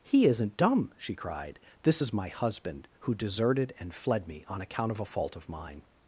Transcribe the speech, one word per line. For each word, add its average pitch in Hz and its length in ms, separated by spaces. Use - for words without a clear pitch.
"He 269 220
isn't 113 320
dumb," 214 400
she - 180
cried, 73 440
"this 156 180
is 131 140
my 98 160
husband, 87 600
who 123 140
deserted 120 640
and 87 160
fled 110 320
me 78 220
on 95 120
account 113 320
of 104 80
a 104 40
fault 82 320
of 82 120
mine." 76 340